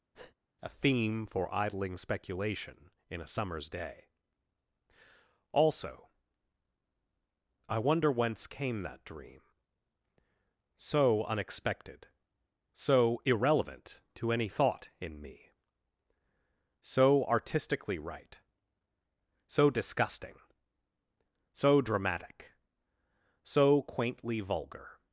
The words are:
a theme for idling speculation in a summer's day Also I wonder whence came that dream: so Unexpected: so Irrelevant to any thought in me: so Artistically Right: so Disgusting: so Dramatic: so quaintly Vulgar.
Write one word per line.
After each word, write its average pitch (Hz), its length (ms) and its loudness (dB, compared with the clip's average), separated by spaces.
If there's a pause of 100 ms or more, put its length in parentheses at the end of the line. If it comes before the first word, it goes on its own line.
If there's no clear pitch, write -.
(600)
a 110 80 -12
theme 110 560 0
for 92 280 -4
idling 98 420 -4
speculation - 920 -8 (200)
in 85 100 -8
a 78 80 -12
summer's 82 420 -6
day 85 380 -12 (1400)
Also - 560 0 (1600)
I 110 100 -2
wonder 151 320 2
whence 117 380 -2
came 123 340 -6
that - 220 -10
dream: 67 380 -16 (1300)
so 127 480 4
Unexpected: - 840 -4 (680)
so 120 500 2
Irrelevant 110 760 0 (160)
to 113 160 -2
any 117 160 0
thought - 420 0 (120)
in 78 220 -10
me: - 280 -18 (1300)
so 135 440 4
Artistically - 760 -2
Right: 78 400 -12 (1120)
so 147 200 4
Disgusting: - 680 -2 (1160)
so 143 300 6
Dramatic: 98 680 -4 (920)
so 143 380 6
quaintly 117 580 -4
Vulgar. 85 600 -6 (140)